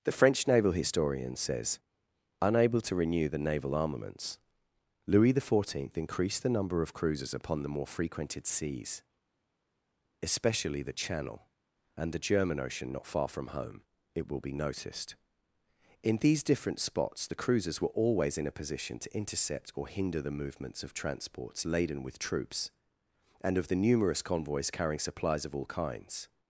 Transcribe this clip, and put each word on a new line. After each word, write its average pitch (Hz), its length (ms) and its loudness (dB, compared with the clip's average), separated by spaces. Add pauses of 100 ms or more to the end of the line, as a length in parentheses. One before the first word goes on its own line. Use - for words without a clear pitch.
The - 140 0
French 135 300 6
naval 113 240 6
historian 69 640 0
says: 62 420 -2 (640)
"Unable 117 400 6
to - 140 0
renew 82 340 4
the 73 160 -2
naval 73 300 0
armaments, 65 640 -4 (680)
Louis 107 260 8
the 131 160 0
Fourteenth. 95 480 0
increased 90 460 -2
the 123 160 2
number 90 240 0
of 78 140 -4
cruisers 71 400 -2
upon 76 260 -4
the 71 80 -4
more 73 160 -4
frequented 78 640 -4
seas, 69 560 -4 (1200)
especially 80 580 0
the 65 200 -6
Channel 67 420 -6 (540)
and 80 160 -4
the 80 120 -6
German 92 360 2
Ocean 65 320 -6
not 67 120 -8
far 71 220 -2
from 67 220 -8
home, 60 340 -8 (320)
it - 160 -4
will 71 80 -4
be 67 140 -6
noticed. - 640 -6 (840)
In 110 160 2
these 147 260 4
different - 340 0
spots - 480 -2
the - 140 -6
cruisers 95 400 2
were - 180 0
always 101 380 2
in 73 100 -2
a 71 100 -6
position 71 420 -6
to - 180 -8
intercept - 600 -4
or 71 120 -6
hinder 90 320 -2
the 69 100 -4
movements 71 540 -6
of 73 80 -12
transports - 720 -6
laden 82 360 0
with 65 160 -8
troops, - 540 -4 (720)
and 92 160 2
of 87 100 0
the 92 140 2
numerous 107 420 4
convoys 73 480 -2
carrying 78 300 -2
supplies 78 440 -2
of 69 80 -8
all 67 140 -4
kinds. 65 640 -6 (200)